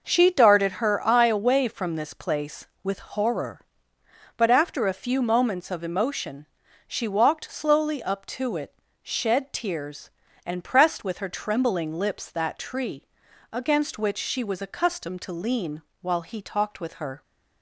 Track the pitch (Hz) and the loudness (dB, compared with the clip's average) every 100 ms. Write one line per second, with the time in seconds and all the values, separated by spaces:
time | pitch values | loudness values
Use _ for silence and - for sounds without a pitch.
0 | - - 359 359 226 202 196 196 220 208 | -2 4 4 8 8 8 4 0 -2 0
1 | - 240 233 214 226 269 254 - 175 160 | 2 4 4 2 2 2 0 -4 -4 -4
2 | 151 - - 151 147 - - _ 190 196 | -6 -8 -2 -2 -4 -10 -18 _ -6 -6
3 | - - 214 220 127 98 _ _ _ _ | -6 -2 0 0 -4 -8 _ _ _ _
4 | _ - - - 226 254 339 285 202 185 | _ -20 -20 0 4 6 4 0 -2 -2
5 | 240 262 233 233 247 180 - 175 165 175 | -2 0 2 2 2 -2 -6 -6 -2 -2
6 | 254 - 156 139 151 _ _ _ _ - | -2 -4 -10 -12 -18 _ _ _ _ -6
7 | 226 196 247 320 - - 302 302 302 202 | -2 4 2 2 -8 -4 2 2 2 -4
8 | - 196 - - 262 175 143 _ _ _ | -4 -6 -6 -4 -4 -2 -6 _ _ _
9 | - - 226 247 262 - 220 165 143 147 | -8 -4 0 0 0 -6 -4 -4 -6 -12
10 | - _ _ _ - 180 - 254 320 - | -20 _ _ _ -8 -8 2 6 6 4
11 | 190 175 190 - - 220 254 185 156 160 | -6 -4 -6 -6 -2 0 2 0 -2 -2
12 | 202 - - 165 160 - - 262 247 139 | -2 -4 -8 -4 -4 -4 -8 -4 -4 -6
13 | _ _ _ - _ 233 247 294 294 - | _ _ _ -20 _ -6 2 2 0 -2
14 | 208 202 - 262 214 185 196 - 349 - | -2 -2 -4 -4 -4 -4 -6 0 -2 0
15 | - 180 - 170 208 254 170 151 _ _ | -8 -8 -8 -6 -2 -2 -2 -6 _ _
16 | 180 175 165 220 - 208 208 - 165 - | -2 -2 -2 -10 -4 -2 -2 -4 -10 -6
17 | 143 135 _ _ _ _ | -8 -8 _ _ _ _